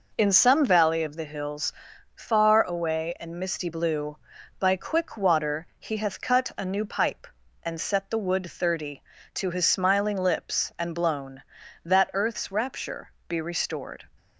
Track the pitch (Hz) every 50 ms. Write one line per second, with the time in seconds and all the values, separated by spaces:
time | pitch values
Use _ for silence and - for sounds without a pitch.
0 | _ _ - - 208 202 190 - - 247 269 320 294 208 185 175 165 160 165 165
1 | 160 151 147 160 160 147 151 147 147 147 147 151 - - - - - - - -
2 | - _ _ - - - 226 214 214 214 214 220 - - 175 170 170 160 160 160
3 | 160 165 - - - 165 170 175 185 185 - - - 170 156 165 170 165 156 151
4 | 147 147 147 - _ - - - - - _ - 196 185 190 185 - - - 330
5 | 330 - - 226 196 185 165 156 151 147 147 156 175 - _ _ - - 220 202
6 | 214 202 - - - - 254 254 254 - - - 190 185 190 202 214 214 - -
7 | 185 151 - _ - - _ _ _ - _ _ _ 170 165 160 - - 208 196
8 | 196 _ 226 226 202 185 185 190 180 170 - - 185 175 170 151 151 143 147 -
9 | _ _ - - - _ _ - - 185 160 180 175 - - 196 180 185 196 202
10 | 208 214 208 196 185 185 160 - _ - - - - - _ - 170 170 160 170
11 | 170 170 151 143 135 135 135 131 - _ - - - - - - _ 165 185 190
12 | 190 - - 196 208 233 220 - - - 196 208 247 262 - - - - - -
13 | - - _ _ _ _ 170 165 160 165 170 - - - 165 143 123 110 - -
14 | - - - _ _ _ _